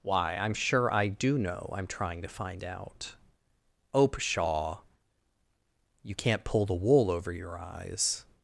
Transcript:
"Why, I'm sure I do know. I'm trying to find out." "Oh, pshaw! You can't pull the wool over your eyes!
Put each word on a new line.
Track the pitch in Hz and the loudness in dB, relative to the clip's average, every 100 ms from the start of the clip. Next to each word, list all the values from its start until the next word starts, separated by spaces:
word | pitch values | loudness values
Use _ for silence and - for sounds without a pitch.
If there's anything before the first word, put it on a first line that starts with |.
"Why, | 98 95 82 | 2 2 2
I'm | 87 107 | 0 -2
sure | 110 - 131 123 | -2 2 2 4
I | 104 104 | 2 2
do | 98 127 143 | 2 0 2
know. | 101 90 - | 0 -4 -8
I'm | 98 92 | -8 -8
trying | - 92 85 | -6 -6 -6
to | 87 | -10
find | - 92 90 | -8 -8 -6
out." | 90 92 98 - - - _ _ _ _ _ _ _ | -10 -10 -12 -14 -16 -16 _ _ _ _ _ _ _
"Oh, | 135 139 | 4 4
pshaw! | - - - 82 78 78 - - _ _ _ _ _ _ _ _ _ _ _ | 2 -4 0 0 0 -2 -8 -14 _ _ _ _ _ _ _ _ _ _ _
You | 104 | -10
can't | 101 123 107 | -2 0 0
pull | - 113 101 | 2 2 2
the | |
wool | 90 101 143 101 | 0 6 6 6
over | 85 87 | 0 -2
your | 87 87 85 | -8 -8 -10
eyes! | 87 - 92 90 - - - _ | -12 -10 -10 -2 -2 -2 -10 _